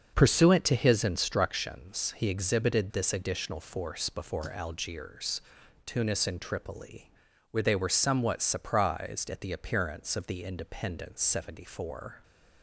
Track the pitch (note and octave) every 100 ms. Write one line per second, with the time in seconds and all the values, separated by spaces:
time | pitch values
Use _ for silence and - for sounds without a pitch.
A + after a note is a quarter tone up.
0 | _ - C3+ - E3 F#3 - B2 C3 A2
1 | G#2+ - - G#2 F2+ - - - E2 -
2 | - - A2 F#2 F#2 A2+ A#2 A2+ G2 G2+
3 | - G2 F#2+ F2+ - E2 - F#2+ E2 -
4 | - - - E2+ D#2+ F#2+ E2 D#2+ - D#2+
5 | G1+ - - - - - - - - B2
6 | A2 G2+ - F2+ - F#2 - - - -
7 | - _ _ _ _ A2+ A2 G2+ F#2 -
8 | C#3 C3 A#2 - - F#2 - A2 F#2+ -
9 | - G#2+ - - F#2+ E2+ - A2 E2 D#2
10 | - G#2+ F2 F2+ F#2 F2 E2+ - G2+ D#2+
11 | D#2+ - - - E2 E2 F2 - E2 C#2+
12 | - - - _ - -